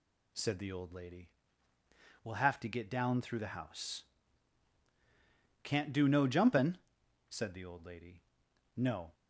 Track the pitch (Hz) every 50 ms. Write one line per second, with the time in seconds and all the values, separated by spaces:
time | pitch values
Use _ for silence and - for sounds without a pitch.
0 | _ _ _ _ _ _ _ - - 113 101 90 101 95 95 90 90 85 90 90
1 | 90 87 87 90 87 _ _ _ _ _ _ _ _ _ _ _ _ _ _ _
2 | - - - _ _ 113 110 107 131 139 131 - - 110 95 120 110 95 127 123
3 | 123 123 123 123 120 - 120 113 104 95 87 87 78 - - - - - - -
4 | - _ _ _ _ _ _ _ _ _ _ _ _ _ _ _ _ _ _ _
5 | _ _ _ _ _ _ _ _ _ _ _ _ _ - 143 147 147 147 123 147
6 | 147 139 143 147 139 131 120 165 214 254 - 139 127 165 180 - _ _ _ _
7 | _ _ _ _ _ _ - - 117 101 87 95 92 90 87 87 82 90 87 85
8 | 85 87 92 85 _ _ _ _ _ _ _ _ _ _ _ 117 123 131 113 92
9 | 82 82 _ _ _